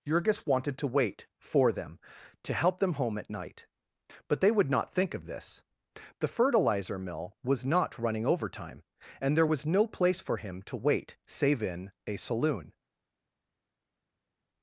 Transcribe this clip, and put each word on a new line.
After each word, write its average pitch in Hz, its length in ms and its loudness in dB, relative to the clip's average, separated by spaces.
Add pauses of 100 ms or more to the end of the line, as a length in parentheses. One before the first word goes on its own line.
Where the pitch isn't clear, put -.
Jurgis 170 400 0
wanted 135 320 0
to 143 80 0
wait 120 400 0 (140)
for 131 320 4
them, 85 260 -8 (460)
to 135 80 -4
help 175 260 0
them 185 140 2
home 117 260 -2
at - 100 -10
night, 92 380 -10 (600)
but 135 100 2
they 202 140 6
would 180 180 2
not 127 180 2
think 185 240 -2
of 80 120 -8
this; - 400 -10 (560)
the 151 80 0
fertilizer 123 720 2
mill 90 440 -6
was 131 240 0
not 160 320 0
running 113 300 0
overtime, 95 560 -4 (380)
and 139 140 2
there 160 120 4
was 151 200 0
no 190 220 2
place 180 320 0
for 117 180 -4
him 92 260 -8
to - 120 -8
wait 120 400 0 (100)
save 139 380 0
in 92 300 -4 (140)
a 104 100 -4
saloon. 117 580 -2 (1900)